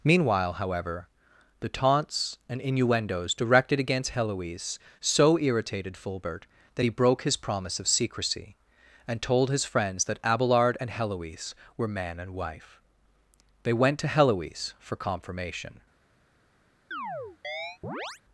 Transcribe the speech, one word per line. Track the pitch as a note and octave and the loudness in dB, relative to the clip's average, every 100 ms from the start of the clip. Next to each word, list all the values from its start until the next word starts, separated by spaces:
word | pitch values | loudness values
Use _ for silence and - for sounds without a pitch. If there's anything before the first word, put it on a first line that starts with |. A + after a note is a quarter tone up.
Meanwhile, | C#3+ F3+ C#3 G2 F2+ | 4 4 4 2 0
however, | E2+ F#2+ F2+ E2+ E2+ F2 _ _ _ _ _ | -2 -4 -4 -4 -8 -12 _ _ _ _ _
the | A2+ | -8
taunts | - C3 C#3+ - - - - - | 0 4 4 0 -6 -6 -8 -10
and | B2 | -6
innuendos | C3+ C3 B2 A#2 G#2 F2+ G2 | -2 2 4 2 2 -4 -4
directed | - A#2 B2 - C#3 | -4 4 4 6 0
against | C3 C3 B2+ | 0 -2 -2
Heloise | B2+ A2 G2 E2+ F2 - - - _ | -2 -2 -2 -6 -8 -10 -12 -14 _
so | - - D3 E3 | 0 6 6 6
irritated | C#3+ A#2 - G2+ F#2+ | 4 0 -2 -6 -8
Fulbert | F#2 G2+ F#2+ F2 E2+ - _ _ | -10 -8 -6 -8 -10 -14 _ _
that | - | 0
he | B2 | 0
broke | G#2+ B2 C3 | 4 4 4
his | D3 - | 0 -2
promise | - G2+ F#2 - | -2 -4 -4 -4
of | F#2 | 0
secrecy, | - A#2 - - - - - _ _ _ - - | 0 0 -2 -4 -6 -8 -20 _ _ _ -18 -8
and | A#2 | -6
told | - B2+ C3 | 2 2 4
his | C#3 | 0
friends | - B2 G2+ F#2+ | 0 0 0 -2
that | - G#2+ | -4 -2
Abelard | A2+ A#2 B2+ A#2+ B2 A#2+ | 0 2 4 6 4 2
and | B2 | -6
Heloise | A#2 A2 F#2+ E2 D#2+ - - - - | -4 -4 -4 -8 -10 -14 -14 -18 -6
were | A2+ | -4
man | G2+ F2 E2+ | -2 -6 -8
and | F#2 | -10
wife. | F#2 E2+ D#2+ - - _ _ _ _ _ _ _ _ | -8 -8 -8 -20 -20 _ _ _ _ _ _ _ _
They | A#2+ | -2
went | A#2 B2+ D3+ | 2 2 2
to | D3 | -2
Heloise | D3+ C#3 G2 D2 - - - | 4 4 4 -4 -10 -12 -14
for | - - | -10 -6
confirmation. | - F2+ - F2+ F2 - - - _ _ _ _ _ _ _ _ _ _ _ C6+ A#5 E5 A#4 E4+ D5+ D#5+ E5 F5+ - - - - _ | -4 -4 -6 -8 -6 -8 -12 -16 _ _ _ _ _ _ _ _ _ _ _ -8 -6 -8 -10 -12 -10 -8 -10 -12 -10 -8 -10 -14 _